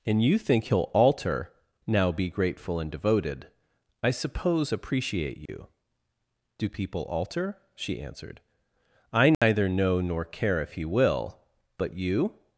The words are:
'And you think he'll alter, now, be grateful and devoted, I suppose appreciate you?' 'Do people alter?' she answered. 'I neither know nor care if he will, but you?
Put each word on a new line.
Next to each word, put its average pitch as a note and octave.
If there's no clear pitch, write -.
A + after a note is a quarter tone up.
'And A2
you D#3+
think A#2
he'll F#2
alter, G2+
now, F#2+
be F2+
grateful F2+
and D#2+
devoted, D2+
I B2
suppose D#3+
appreciate F#2+
you?' -
'Do G#2+
people F#2
alter?' F3
she C2
answered. -
'I B2
neither G#2+
know F#2
nor E2+
care F#2
if -
he E2
will, E2
but F2+
you? F#2